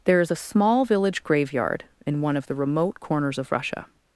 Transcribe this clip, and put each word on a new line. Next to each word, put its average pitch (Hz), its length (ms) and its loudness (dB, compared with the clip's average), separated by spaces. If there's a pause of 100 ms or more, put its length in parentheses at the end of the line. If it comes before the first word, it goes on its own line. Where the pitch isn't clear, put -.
There 180 140 6
is 170 120 2
a 170 40 2
small 220 480 2
village 196 400 0
graveyard 139 600 0 (240)
in 147 140 -2
one 147 140 0
of 139 120 -4
the 143 80 -4
remote 151 440 -2
corners 143 380 -2
of 135 140 -6
Russia. - 340 -4 (300)